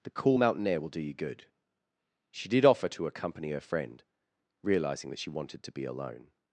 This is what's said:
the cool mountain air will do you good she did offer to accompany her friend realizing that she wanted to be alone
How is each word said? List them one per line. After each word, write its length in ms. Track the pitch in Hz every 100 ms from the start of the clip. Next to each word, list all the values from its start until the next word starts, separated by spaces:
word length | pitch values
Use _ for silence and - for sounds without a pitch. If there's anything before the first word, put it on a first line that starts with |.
the 60 | -
cool 280 | - 135
mountain 320 | 131 120 92 101
air 120 | 85
will 100 | 76
do 120 | 85
you 120 | 76
good 340 | 71 78 60 - _ _ _ _ _ _ _ _
she 160 | - 98
did 160 | 123
offer 220 | 135 120 87
to 180 | - 80
accompany 440 | - 87 - 76
her 80 | 73
friend 440 | - 82 64 62 _ _ _ _ _ _
realizing 480 | 101 95 73 71 67
that 100 | 67
she 100 | -
wanted 340 | 76 71 71
to 80 | -
be 140 | -
alone 460 | 65 64 67 58 67 _ _